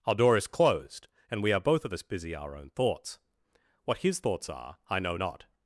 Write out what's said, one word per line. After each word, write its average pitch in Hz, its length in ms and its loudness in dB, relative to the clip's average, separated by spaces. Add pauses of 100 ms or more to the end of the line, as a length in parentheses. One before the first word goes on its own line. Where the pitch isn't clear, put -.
Our 110 100 2
door 120 200 6
is 101 120 2
closed, 110 600 0 (220)
and 104 140 -2
we 104 100 4
are 98 60 2
both - 260 2
of 110 80 -6
us 87 120 -8
busy 85 300 -8
our 73 220 -8
own 71 140 -16
thoughts. - 500 -2 (640)
What - 140 -2
his 185 240 -2
thoughts 95 280 -2
are 65 280 -12 (100)
I 95 120 -2
know 87 180 -2
not. 87 320 -6 (180)